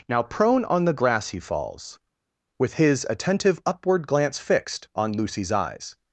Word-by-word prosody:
Now, 120 -1 +2
prone 225 - +2
on 175 -3 +1
the 170 -4 +2
grass 120 -5 +2
he - - -8
falls, - - -8 0.6
with 130 -1 -1
his 145 -5 +4
attentive 190 -1 +1
upward 185 -2 0
glance 145 0 +1
fixed - - -1
on 110 0 -1
Lucy's 105 -2 -4
eyes. - - -3
145 Hz, 155 wpm, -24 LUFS, 120-185 Hz, 0.6 s, his